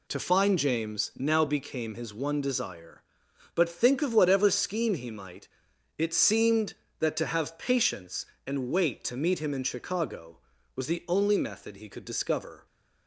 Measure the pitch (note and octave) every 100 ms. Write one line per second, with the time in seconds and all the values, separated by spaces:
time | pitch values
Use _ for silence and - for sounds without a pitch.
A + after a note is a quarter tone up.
0 | _ C3 - F#3 G3+ F#3+ C#3 A#2+ G#2+ G#2+
1 | - - C#3 D#3 D3 C#3+ - C3 A2+ G#2+
2 | A#2 G2+ C#3 D3 C3+ B2 G2+ F2 E2 D2
3 | _ _ _ _ - - E3+ - B3 C4+
4 | C#4 A3+ F3+ F#3+ G3+ - - G#3+ A#3 D#3+
5 | B2 G#2+ F#2+ F#2 - _ _ _ _ -
6 | D#3+ - - A3 A3+ A3+ G#3+ - _ _
7 | D#3 D#3 C#3+ E3 D3 - - B3+ - G#2+
8 | F2+ - - _ - C#3 B2 E3+ E3 A2
9 | - B2 E3 F#3 D3 C#3 B2+ B2 - F3+
10 | C3+ F#2+ E2 E2 _ _ _ - C3 E3+
11 | - F#3+ G3+ G3+ B2 G2+ - G2+ G#2 A#2
12 | G2 A2+ - D3 F2+ D#2 _ _ _ _